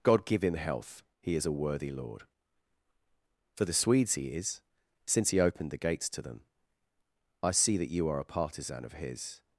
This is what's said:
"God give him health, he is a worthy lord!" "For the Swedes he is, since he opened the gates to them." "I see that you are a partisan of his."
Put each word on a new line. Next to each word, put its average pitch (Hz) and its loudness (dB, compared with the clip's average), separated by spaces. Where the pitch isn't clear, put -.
"God 113 6
give 107 2
him 87 2
health, 78 -6
he 85 -2
is 78 0
a 82 0
worthy 73 -2
lord!" 60 -10
"For 107 -2
the 85 -4
Swedes 120 4
he 67 -6
is, 85 -6
since 110 2
he 95 4
opened 87 2
the 73 -8
gates - -2
to - -8
them." 58 -12
"I 87 4
see 101 4
that 85 -2
you 85 2
are 73 0
a 69 -6
partisan 69 -6
of 57 -12
his." - -10